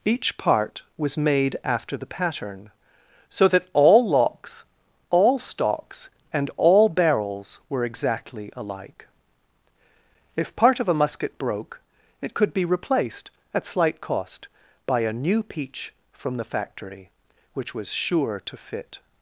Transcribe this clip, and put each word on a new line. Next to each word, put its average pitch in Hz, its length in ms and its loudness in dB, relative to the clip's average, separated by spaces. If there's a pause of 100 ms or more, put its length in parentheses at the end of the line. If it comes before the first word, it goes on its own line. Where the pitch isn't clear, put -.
Each - 340 -2
part 110 460 0 (140)
was 147 200 -2
made 139 460 0
after 127 320 -4
the 123 100 -10
pattern, 104 680 -8 (580)
so - 180 2
that 185 260 2
all 185 340 8
locks, - 560 0 (480)
all 214 260 4
stocks, - 720 -4 (240)
and 143 240 -2
all 196 320 6
barrels 113 720 0 (100)
were 127 160 -2
exactly 113 720 -4
alike. 101 520 -12 (1300)
If - 180 -4
part 247 240 4
of 202 80 -2
a 180 60 2
musket 147 460 -2
broke, 113 420 -4 (420)
it - 120 -8
could 185 200 0
be 185 100 0
replaced 175 680 -2 (220)
at - 120 -2
slight 165 340 0
cost, - 480 -6 (380)
by 127 140 2
a 110 120 0
new 160 300 0
peach - 500 -10 (200)
from 127 260 -6
the 113 60 -4
factory, 98 680 -8 (440)
which 127 200 -8
was 107 160 -8
sure 123 560 -2
to - 100 -10
fit. - 440 -12 (220)